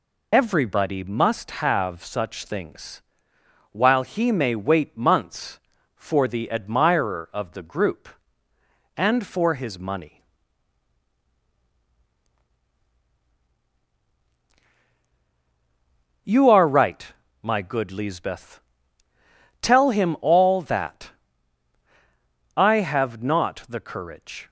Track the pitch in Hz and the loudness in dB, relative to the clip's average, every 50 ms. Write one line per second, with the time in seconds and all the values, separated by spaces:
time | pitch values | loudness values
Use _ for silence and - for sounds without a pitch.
0 | _ _ _ _ _ _ - 247 247 214 - 160 131 101 - 104 98 92 98 95 | _ _ _ _ _ _ 2 2 2 4 0 0 0 0 0 -2 0 0 -4 -8
1 | 92 92 101 120 160 214 233 - - - - - 156 143 120 101 92 92 87 87 | -6 -6 0 0 0 0 0 -4 -10 -14 -8 -4 0 0 0 0 0 -2 -6 -10
2 | - - - 123 113 107 - - - - 104 98 85 76 - - - - - - | -16 -8 -4 -4 -4 -4 -8 -14 -10 -8 -8 -8 -8 -10 -16 -18 -18 -18 -18 -20
3 | _ _ _ _ _ _ _ _ _ _ _ _ _ _ _ 107 123 127 135 131 | _ _ _ _ _ _ _ _ _ _ _ _ _ _ _ 2 4 4 4 4
4 | 127 - - 208 233 247 226 180 143 123 117 107 98 127 160 160 147 - _ 113 | 0 -4 -4 -2 0 0 2 2 2 0 0 -2 2 2 2 2 2 -4 _ -2
5 | 117 156 180 143 92 87 - - - - - _ _ _ _ _ _ _ _ _ | 2 2 2 2 0 -8 -16 -16 -16 -16 -18 _ _ _ _ _ _ _ _ _
6 | - - 160 147 131 117 117 117 113 - 113 113 98 104 113 127 147 170 180 160 | -8 -2 0 0 0 0 -2 -6 -6 -4 -6 -8 -6 -4 0 2 4 4 4 2
7 | 127 107 95 85 82 _ - 104 101 87 - 95 85 85 - 156 208 170 - _ | 0 -2 -6 -8 -10 _ -8 -8 -8 -8 -10 -14 -14 -10 -4 -2 -2 -2 -2 _
8 | _ - - _ _ _ _ _ _ _ _ _ _ _ _ _ _ _ _ - | _ -20 -20 _ _ _ _ _ _ _ _ _ _ _ _ _ _ _ _ -2
9 | 175 208 233 247 208 - - 185 170 170 156 123 131 113 92 87 90 95 98 92 | 0 0 0 -2 -4 -6 -4 -2 0 0 -2 -2 -6 -10 -10 -10 -8 -8 -8 -8
10 | 80 76 _ _ _ _ _ _ _ _ _ _ _ _ _ _ _ _ _ _ | -10 -16 _ _ _ _ _ _ _ _ _ _ _ _ _ _ _ _ _ _
11 | _ _ _ _ _ _ _ _ _ _ _ _ _ _ _ _ _ _ _ _ | _ _ _ _ _ _ _ _ _ _ _ _ _ _ _ _ _ _ _ _
12 | _ _ _ _ _ _ _ _ _ _ _ _ _ _ _ _ _ _ _ _ | _ _ _ _ _ _ _ _ _ _ _ _ _ _ _ _ _ _ _ _
13 | _ _ _ _ _ _ _ _ _ _ _ _ _ _ _ _ _ _ _ _ | _ _ _ _ _ _ _ _ _ _ _ _ _ _ _ _ _ _ _ _
14 | _ _ _ _ _ _ _ _ _ _ _ _ _ _ _ _ _ _ _ _ | _ _ _ _ _ _ _ _ _ _ _ _ _ _ _ _ _ _ _ _
15 | _ _ _ _ _ _ _ _ _ _ _ _ _ _ _ _ _ _ _ _ | _ _ _ _ _ _ _ _ _ _ _ _ _ _ _ _ _ _ _ _
16 | _ _ _ _ _ 180 208 262 277 254 220 196 175 151 135 143 120 95 - _ | _ _ _ _ _ 2 4 6 8 8 8 8 6 6 6 4 4 4 0 _
17 | - - - _ _ _ _ _ - 110 113 104 95 90 - 117 107 90 95 98 | -20 -20 -20 _ _ _ _ _ -4 -2 -2 -2 -4 -4 -4 -4 -4 -4 -6 -6
18 | 104 101 92 90 - 98 90 - - - - - _ _ _ _ _ _ _ _ | -6 -6 -8 -6 -6 -8 -8 -8 -12 -20 -20 -20 _ _ _ _ _ _ _ _
19 | _ _ _ _ _ _ _ _ _ _ _ _ - - 247 262 277 277 214 208 | _ _ _ _ _ _ _ _ _ _ _ _ 2 4 4 4 4 4 2 0
20 | 190 175 156 - - 143 165 180 185 185 190 190 151 - 117 98 85 76 _ _ | 0 0 -2 -2 0 4 4 4 4 4 2 -2 -2 -4 -4 -4 -4 -8 _ _
21 | - - _ _ _ _ _ _ _ _ _ _ _ _ _ _ _ _ _ _ | -20 -20 _ _ _ _ _ _ _ _ _ _ _ _ _ _ _ _ _ _
22 | _ _ _ _ _ _ _ _ _ _ _ 156 185 208 220 220 190 143 147 139 | _ _ _ _ _ _ _ _ _ _ _ 2 2 4 4 2 0 0 0 -2
23 | 135 123 117 110 117 131 156 170 131 95 - - - - 117 110 _ - - 98 | -2 -2 -4 -6 -2 0 0 0 0 -2 -6 -10 -14 -10 -10 -10 _ -8 -10 -10
24 | 90 85 78 78 _ - - - - _ | -10 -10 -14 -16 _ -18 -16 -16 -16 _